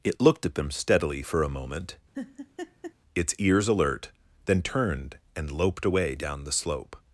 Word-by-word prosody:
It - - -1
looked - - +6
at - - -10
them 70 -1 -3
steadily 70 -1 +2
for 80 +4 0
a 75 - -1
moment, 70 +6 -8 1.2
its 85 -1 +1
ears 100 +1 +4
alert, 110 -4 +1 0.3
then 95 -2 +3
turned 90 - -2 0.2
and 75 -3 -6
loped 90 +6 -1
away 95 -8 +2
down 70 0 -6
the 75 - -6
slope. - - -1
80 Hz, 160 wpm, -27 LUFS, 70-95 Hz, 1.2 s, looked